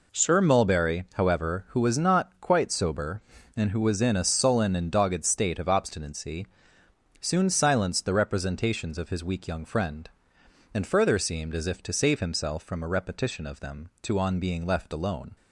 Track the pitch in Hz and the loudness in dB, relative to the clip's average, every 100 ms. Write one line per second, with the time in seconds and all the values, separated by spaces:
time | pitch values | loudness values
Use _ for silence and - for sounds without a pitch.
0 | _ - - 180 180 123 101 90 82 85 | _ -2 2 4 6 6 6 4 2 0
1 | 90 - 92 85 82 90 - 127 120 120 | -4 0 2 2 0 -4 -4 0 0 2
2 | 180 185 - _ - 175 - - 180 73 | 2 2 0 _ 0 2 2 0 -2 -2
3 | 73 104 _ - - - 104 110 110 98 | -6 -8 _ -20 -12 -2 -2 2 0 2
4 | 123 98 87 - 131 123 104 90 85 104 | 2 2 0 2 2 4 2 0 0 2
5 | 98 87 - - 98 82 85 95 - - | 2 0 -2 0 -2 0 0 0 0 -10
6 | 76 73 78 80 - _ _ _ _ _ | -10 -10 -8 -8 -10 _ _ _ _ _
7 | _ _ - 175 190 - 147 135 92 85 | _ _ -2 2 2 2 4 4 2 -2
8 | - 95 104 98 92 87 117 110 85 80 | 0 0 2 0 -2 -2 -2 -2 -6 -8
9 | 82 87 85 92 - 82 80 117 87 76 | -6 -4 -4 -6 -6 -8 -4 -2 -2 -6
10 | - _ _ _ - _ _ 107 92 190 | -14 _ _ _ -20 _ _ -6 0 2
11 | 220 104 - 82 80 80 82 87 - 92 | 4 2 0 -6 -4 -4 -4 -6 -6 0
12 | 143 147 87 82 78 78 - 87 82 92 | 0 0 -2 -2 -4 -6 -6 -8 -2 -2
13 | - - 127 - 73 73 71 71 80 _ | -4 -6 -6 -6 -10 -10 -12 -12 -16 _
14 | - 98 95 92 92 85 85 87 - 78 | -2 0 0 0 -2 -2 -2 -2 -2 -6
15 | 92 76 64 - _ | -4 -4 -10 -20 _